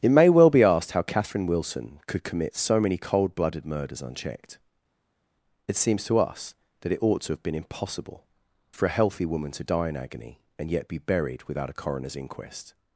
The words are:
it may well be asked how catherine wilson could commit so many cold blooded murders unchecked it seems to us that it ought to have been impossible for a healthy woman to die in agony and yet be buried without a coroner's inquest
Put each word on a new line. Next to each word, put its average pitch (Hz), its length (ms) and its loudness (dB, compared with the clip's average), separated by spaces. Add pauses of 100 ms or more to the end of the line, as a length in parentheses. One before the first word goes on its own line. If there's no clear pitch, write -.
it - 80 4
may 151 200 8
well 165 200 10
be 139 140 8
asked 87 300 4
how 87 100 0
catherine - 420 -2
wilson 76 600 -4
could - 160 -6
commit 82 320 -4
so - 240 2
many 95 180 2
cold 98 380 0
blooded 80 320 -2
murders 73 340 -6
unchecked - 560 -12 (1120)
it 101 80 -4
seems 107 300 0
to 110 140 2
us - 340 -4 (280)
that 87 100 -4
it - 100 -2
ought 107 200 2
to - 100 -8
have 76 100 -6
been 80 140 -6
impossible - 680 -10 (480)
for - 140 0
a 87 100 -2
healthy 101 300 0
woman 78 260 -4
to 69 120 -12
die 85 260 -2
in 76 80 -6
agony 64 460 -12 (180)
and 80 100 -8
yet 80 200 -4
be 82 80 -8
buried 73 460 -2
without 69 260 -6
a - 40 -12
coroner's 67 440 -8
inquest - 560 -14 (220)